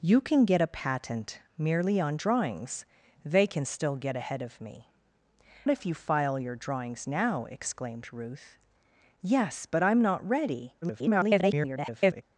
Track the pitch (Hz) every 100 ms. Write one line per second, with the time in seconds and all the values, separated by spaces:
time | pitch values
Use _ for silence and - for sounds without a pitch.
0 | 165 240 - 294 214 180 165 - 139 131
1 | - 117 104 - _ - 156 165 185 202
2 | 147 147 202 247 151 87 123 - - _
3 | _ _ 147 185 202 160 135 - 151 139
4 | 135 127 - 135 120 - 110 120 - _
5 | _ _ _ _ _ - 277 277 180 160
6 | - 151 143 135 123 123 - 135 120 120
7 | - 147 240 151 117 - - - 127 117
8 | 117 117 117 135 - _ _ _ _ _
9 | _ _ 185 269 185 - - 160 185 233
10 | 220 165 175 269 294 123 123 _ 170 -
11 | - 202 202 202 175 147 147 131 120 113
12 | 117 113 -